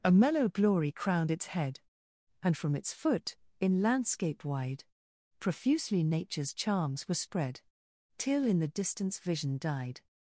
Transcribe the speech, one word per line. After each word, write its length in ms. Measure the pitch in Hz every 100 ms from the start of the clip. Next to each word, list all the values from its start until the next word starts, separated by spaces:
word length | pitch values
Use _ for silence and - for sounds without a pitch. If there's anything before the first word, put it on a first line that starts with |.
A 80 | 185
mellow 380 | 185 262 311 233
glory 420 | 196 208 185 147
crowned 400 | - 202 175 160
its 180 | 160 -
head; 340 | 180 139 135 _ _ _ _ _ _
And 140 | 185
from 180 | 156 151
its 200 | 143 -
foot, 420 | - 320 226 - - - _
in 220 | 190 185
landscape 640 | 214 262 233 - 170 -
wide, 400 | 147 139 131 139 - _ _ _ _ _
Profusely 640 | 196 - 254 311 - 190
nature's 480 | 156 160 180 - 143
charms 560 | - 220 196 151 135 -
were 100 | 175
spread, 400 | - 180 135 135 _ _ _ _ _ -
Till 280 | 269 277
in 140 | 262 180
the 100 | 156
distance 500 | - 196 - 190 -
vision 380 | 180 160 143 135
died. 420 | 160 139 127 - _ _